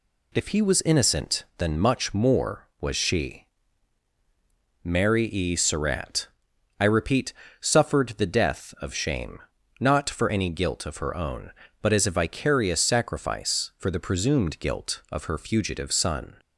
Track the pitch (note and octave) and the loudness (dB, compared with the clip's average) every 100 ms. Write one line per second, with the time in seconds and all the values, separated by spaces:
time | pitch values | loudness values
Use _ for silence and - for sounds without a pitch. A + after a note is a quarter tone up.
0 | _ _ _ A2+ - G#3 G3+ F#3 - D#3 | _ _ _ -4 0 0 2 2 4 4
1 | - D#2 - - - - E2+ D#2 G#2+ B2 | 4 0 -2 -6 -8 -4 -2 2 2 2
2 | - G2+ B2 A#2 A1 - _ _ C#2+ C#2+ | -2 2 4 2 0 -8 _ _ -4 -2
3 | - F2+ C2+ - _ _ _ _ _ _ | 0 0 -2 -8 _ _ _ _ _ _
4 | _ _ _ _ _ _ _ _ F2 F2 | _ _ _ _ _ _ _ _ -2 2
5 | G#2 A2+ A2+ G2+ F2 E2+ - D#2 D2+ A#1 | 4 2 2 0 0 0 0 0 -2 -2
6 | G1+ - - _ _ _ _ _ G#2 A2 | -4 -8 -8 _ _ _ _ _ 2 4
7 | - C3 - - - - - D#3 D3+ D3 | 2 0 0 -14 -20 -8 2 4 4 2
8 | A#2+ A2 G2+ A#2 E2+ - - - C#2+ - | 0 -2 0 2 2 0 -14 -12 -8 -6
9 | - C2 A1+ - - _ _ _ A#2+ C#3+ | -4 -4 -8 -14 -20 _ _ _ 2 2
10 | - - G#2+ G#2 F#2 E2 E2+ - D#2+ - | 0 -2 0 2 0 0 -2 -2 -10 -6
11 | C#2 D#2+ D#2 A#1 F#2+ - - _ G#2 G#2 | -6 -4 -6 -6 -12 -20 -20 _ 2 2
12 | F#2+ F2 E2+ - D3 C#3 G2+ D#2+ - A#2+ | 2 0 -2 -2 0 2 2 0 2 0
13 | - E2 - G#1 - - - _ G2 F2 | 0 -6 -6 -4 -4 -4 -6 _ -4 -4
14 | - F#2 A2+ D3 E2+ - D2 G1+ - - | -2 0 2 2 2 -2 -6 -6 -6 -10
15 | _ - - D#2 - A2 F#2 D2 C#2+ - | _ -8 -6 -8 -2 -2 -2 -6 -4 -2
16 | F#2 C#2+ G1+ - _ | 0 -2 -8 -18 _